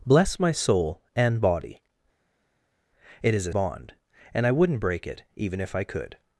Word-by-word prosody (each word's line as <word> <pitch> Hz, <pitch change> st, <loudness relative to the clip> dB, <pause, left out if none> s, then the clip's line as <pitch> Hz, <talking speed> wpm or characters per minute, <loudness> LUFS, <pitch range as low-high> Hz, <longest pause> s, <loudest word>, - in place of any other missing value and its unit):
"Bless 155 Hz, +11 st, +6 dB
my 175 Hz, -2 st, +4 dB
soul 90 Hz, -, +1 dB
and 120 Hz, -1 st, +3 dB
body!" 90 Hz, -6 st, 0 dB, 1.4 s
"It 115 Hz, -, +3 dB
is 95 Hz, -4 st, -1 dB
a 85 Hz, -, -5 dB
bond, 95 Hz, -1 st, -3 dB, 0.4 s
and 115 Hz, +1 st, +2 dB
I 120 Hz, -, +5 dB
wouldn't 165 Hz, -2 st, +3 dB
break 90 Hz, -3 st, -2 dB
it -, -, -10 dB
even 95 Hz, -3 st, -5 dB
if 95 Hz, 0 st, -7 dB
I 95 Hz, +1 st, -1 dB
could." -, -, -9 dB
105 Hz, 170 wpm, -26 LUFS, 95-125 Hz, 1.4 s, Bless